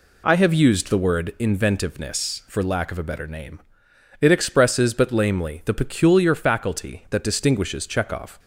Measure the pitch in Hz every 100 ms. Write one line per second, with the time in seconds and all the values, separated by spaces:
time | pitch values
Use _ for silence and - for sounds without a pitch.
0 | _ _ - 175 190 160 143 95 - 101
1 | 92 85 87 - 113 98 107 98 87 -
2 | 69 - - - _ - 92 92 85 90
3 | 80 73 78 80 71 - _ _ _ _
4 | _ - 147 175 - - 123 - 123 117
5 | 123 113 104 95 80 76 - 107 - -
6 | 165 185 175 147 135 113 101 85 - -
7 | - 104 107 - 143 117 90 67 - -
8 | 107 76 - -